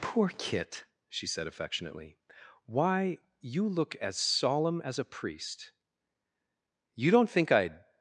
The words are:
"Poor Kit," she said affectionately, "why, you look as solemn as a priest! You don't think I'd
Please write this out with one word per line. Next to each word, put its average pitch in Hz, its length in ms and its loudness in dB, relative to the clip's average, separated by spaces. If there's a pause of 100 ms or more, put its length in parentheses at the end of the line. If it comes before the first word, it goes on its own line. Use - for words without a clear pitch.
"Poor 208 280 2
Kit," - 560 -4 (220)
she - 200 -8
said 82 180 -4
affectionately, 78 720 -8 (480)
"why, 185 540 -2 (200)
you 147 280 -2
look - 300 -2
as 98 200 -4
solemn 156 640 0
as 131 180 -6
a 131 80 -2
priest! - 680 -10 (1200)
You 131 160 4
don't 233 200 6
think 165 200 2
I'd 90 320 4 (180)